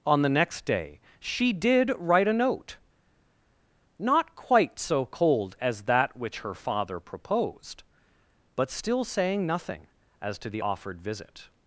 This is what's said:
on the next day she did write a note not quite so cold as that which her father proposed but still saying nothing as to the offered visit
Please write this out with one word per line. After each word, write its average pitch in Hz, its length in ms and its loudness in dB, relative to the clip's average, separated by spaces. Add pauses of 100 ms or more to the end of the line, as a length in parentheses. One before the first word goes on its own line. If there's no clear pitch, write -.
on 147 160 4
the 143 80 2
next 147 360 0
day 80 340 -2 (200)
she - 340 -2
did 247 440 2
write 175 300 4
a 214 60 2
note 247 440 -2 (1200)
not 277 360 0
quite - 440 2
so 139 260 0
cold 117 540 2
as 117 240 -2
that 123 320 2
which 120 240 -8
her 101 140 -6
father 101 460 -4
proposed - 840 -6 (720)
but 131 160 0
still 247 320 -2
saying 196 420 -2
nothing 160 420 -4 (340)
as 104 180 -6
to 117 100 -8
the 104 120 -6
offered 98 420 -6
visit 101 480 -10 (180)